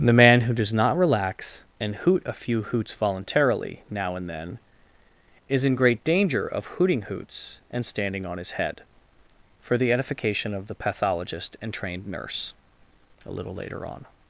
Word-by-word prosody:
The 120 -1 +7
man 120 0 +11
who 120 +1 0
does 110 -2 0
not 110 +9 +3
relax 115 - +1 0.2
and 105 -1 -3
hoot 180 - +2
a - - -4
few 115 -3 -2
hoots 110 +1 -3
voluntarily, 100 -2 +1
now 95 -3 -3
and 90 -1 -7
then, 85 +1 -9 0.9
is 135 -1 +2
in 135 -2 +4
great 125 -3 +4
danger 180 +4 +2
of - - -5
hooting 180 - +3
hoots - - -7
and 120 0 -3
standing 100 -3 -2
on 90 0 -7
his 85 - -3
head - - -4 0.8
for 125 - 0
the 125 -1 +3
edification 120 -5 -1
of 100 +1 -8
the 110 - -9
pathologist - - -2
and 110 0 -7
trained 95 0 -6
nurse, 95 - -5 0.7
a - - -13
little - - -8
later - - -9
on. - - -13
110 Hz, 170 wpm, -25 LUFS, 95-125 Hz, 0.9 s, man